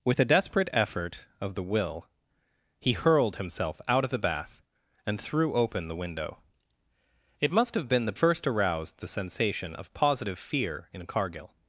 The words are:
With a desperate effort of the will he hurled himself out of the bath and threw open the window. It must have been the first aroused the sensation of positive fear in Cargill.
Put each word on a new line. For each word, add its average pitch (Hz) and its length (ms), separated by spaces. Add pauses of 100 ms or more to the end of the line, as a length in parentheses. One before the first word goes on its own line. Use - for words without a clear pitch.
With 127 160
a 135 60
desperate 185 480
effort 90 520 (140)
of 98 140
the 92 80
will 90 460 (720)
he 127 140
hurled 143 420
himself 90 520
out 131 160
of 131 60
the 131 80
bath 82 420 (460)
and 107 160
threw 156 320
open 110 340
the 82 80
window. 82 440 (1000)
It 147 140
must 220 220
have 143 160
been 123 160
the 104 80
first 165 340
aroused 92 520
the - 80
sensation 95 680
of - 200
positive 120 420
fear 98 560
in 87 140
Cargill. 90 480 (140)